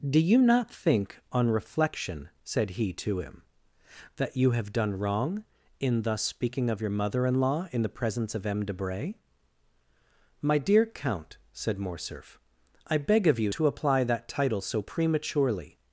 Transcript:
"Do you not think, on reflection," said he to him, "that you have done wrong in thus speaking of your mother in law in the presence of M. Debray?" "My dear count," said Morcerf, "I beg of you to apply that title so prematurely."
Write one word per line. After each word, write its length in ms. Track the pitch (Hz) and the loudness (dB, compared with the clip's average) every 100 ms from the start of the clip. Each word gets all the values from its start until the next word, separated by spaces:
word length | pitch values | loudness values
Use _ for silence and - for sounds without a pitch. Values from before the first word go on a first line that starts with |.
| 139 | 2
"Do 120 | 151 | 2
you 200 | 165 247 | 6 6
not 340 | 240 240 - | 6 4 2
think, 480 | - 170 113 98 - _ | -2 2 2 0 -10 _
on 200 | 127 120 | 0 2
reflection," 760 | 110 - - 156 - - 78 71 _ | 2 0 0 0 -2 -8 -8 -12 _
said 280 | - - 101 | -6 -2 -2
he 200 | 92 104 | -2 -2
to 260 | 90 - 95 | -2 -4 -4
him, 240 | 78 - _ _ _ _ _ - - | -4 -12 _ _ _ _ _ -20 -20
"that 200 | - 135 | -6 -4
you 140 | 127 127 | 2 2
have 240 | 120 104 | 2 -4
done 240 | 117 107 95 | -2 -2 -2
wrong 460 | 101 104 139 208 - _ _ _ | -2 -2 -2 -6 -10 _ _ _
in 220 | 131 117 | 0 0
thus 220 | 110 110 | 0 -2
speaking 480 | - - 120 135 120 | -4 -4 -4 0 -2
of 100 | 104 | 0
your 80 | 107 | -2
mother 380 | 104 104 127 127 | 0 0 0 2
in 80 | |
law 340 | 127 131 151 180 | 2 0 -2 -4
in 120 | 127 | -2
the 120 | 110 | -2
presence 380 | - 117 110 110 | -2 -4 -2 -4
of 100 | 104 | -4
M. 220 | 104 104 | -4 -4
Debray?" 480 | 101 92 92 92 151 - _ _ _ _ _ _ _ _ _ _ _ _ | -4 -4 -4 -4 -6 -10 _ _ _ _ _ _ _ _ _ _ _ _
"My 160 | 147 151 | 0 0
dear 300 | 135 208 226 | 4 4 4
count," 500 | - 143 90 - - _ | -2 -4 -4 -8 -20 _
said 240 | - - 98 | -6 -4 -2
Morcerf, 640 | 95 82 - 71 - - _ _ _ _ - | -4 -6 -10 -12 -14 -20 _ _ _ _ -4
"I 100 | 156 | -2
beg 300 | 143 220 180 | 2 4 4
of 100 | 117 | 2
you 160 | 104 | 0
to 140 | 98 156 | 2 0
apply 380 | - 147 135 | 0 0 2
that 260 | 120 117 - | 2 -2 -4
title 320 | - 139 104 | -2 0 -2
so 200 | - 110 | -2 -4
prematurely." 1000 | - - 165 156 - 147 135 98 73 _ _ | -4 -2 0 0 0 0 2 0 -6 _ _